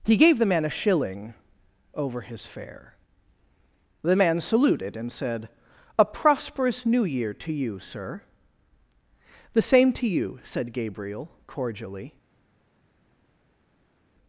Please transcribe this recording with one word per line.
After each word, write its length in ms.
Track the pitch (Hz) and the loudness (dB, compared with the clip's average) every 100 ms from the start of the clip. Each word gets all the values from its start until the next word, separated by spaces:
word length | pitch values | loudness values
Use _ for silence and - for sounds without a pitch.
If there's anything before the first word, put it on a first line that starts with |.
He 140 | - 214 | 4 6
gave 220 | 330 247 | 6 6
the 60 | |
man 200 | 214 170 | 2 2
a 40 | 156 | 0
shilling 640 | - 214 175 107 98 110 - _ _ _ _ _ | -2 2 2 0 -6 -12 -16 _ _ _ _ _
over 280 | - 139 120 | -6 -4 -6
his 240 | 113 117 | -10 -12
fare. 480 | - - 104 - - _ _ _ _ _ _ _ _ _ _ _ | -12 -14 -14 -16 -20 _ _ _ _ _ _ _ _ _ _ _
The 140 | 160 | 0
man 260 | 185 180 165 | 4 4 2
saluted 560 | - 233 269 160 95 113 | 0 2 4 2 -2 -6
and 140 | 117 | -8
said: 360 | - 131 117 110 _ _ - _ - | -4 -4 -4 -8 _ _ -20 _ 2
"A 60 | |
prosperous 800 | 208 - 302 285 - - 254 - 226 | 2 4 2 2 -2 -2 -2 0 0
New 160 | 247 | 2
Year 300 | 196 131 110 | 2 0 -2
to 180 | 101 - | -4 -6
you, 260 | 151 123 98 | -4 -4 -4
sir." 440 | - 113 98 185 _ _ _ _ _ _ _ _ _ _ _ - - | -10 -10 -8 -10 _ _ _ _ _ _ _ _ _ _ _ -20 -2
"The 80 | 226 | 0
same 320 | - 254 262 | 4 6 6
to 140 | 247 233 | 2 -2
you," 320 | 165 101 127 | 0 -2 -6
said 300 | - 165 120 | -8 -6 -6
Gabriel 560 | 120 110 95 101 104 156 _ - | -4 -6 -6 -8 -8 -10 _ -14
cordially. 680 | - 123 101 104 95 127 _ _ _ _ _ _ _ _ _ _ _ _ _ _ _ _ _ _ _ _ _ | -6 -6 -6 -10 -12 -14 _ _ _ _ _ _ _ _ _ _ _ _ _ _ _ _ _ _ _ _ _